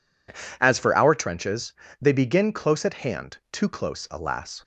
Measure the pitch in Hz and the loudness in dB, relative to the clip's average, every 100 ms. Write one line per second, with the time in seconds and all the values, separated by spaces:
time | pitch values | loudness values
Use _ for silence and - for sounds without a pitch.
0 | _ _ - - - - 127 123 113 98 | _ _ -20 -18 -16 2 4 4 4 6
1 | 135 151 - 85 101 110 - _ - - | 4 4 -2 -4 -4 -6 -8 _ -20 0
2 | 139 135 123 175 214 214 156 156 202 - | 2 4 4 2 2 0 0 0 -2 -4
3 | 131 78 65 - _ - 104 - 80 67 | -6 -6 -10 -18 _ -4 -4 -2 -6 -6
4 | - 76 76 62 - - | -10 -8 -6 -6 -8 -18